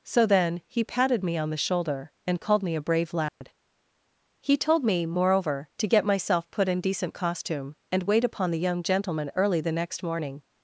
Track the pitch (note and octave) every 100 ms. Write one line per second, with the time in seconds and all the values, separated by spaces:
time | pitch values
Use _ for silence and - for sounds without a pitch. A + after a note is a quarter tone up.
0 | - A#3+ A3 G3 E3+ F3 _ A#3 A3 B3
1 | C4 A#3 F3 E3 D#3 D3+ - F3+ E3 C3+
2 | C3+ _ - F3+ - G#3 F#3 D#3+ D3+ E3
3 | E3+ E3+ D3+ _ - _ _ _ _ _
4 | _ _ _ _ - C#4 - E4 B3 F3
5 | E3 F3 F#3 F#3+ F3 C#3 C#3+ - F3+ G#3+
6 | G3 G3 - F3 - - F#3 F3+ F#3 G3
7 | E3 - F3 F3 - D3+ C#3 D3 _ F#3+
8 | F3+ A3 A3+ - F#3 E3 F3+ F3 E3+ F#3+
9 | G3 D#3 D3 - G3+ E3+ E3 E3 E3+ -
10 | E3+ E3 D3 C#3 _ _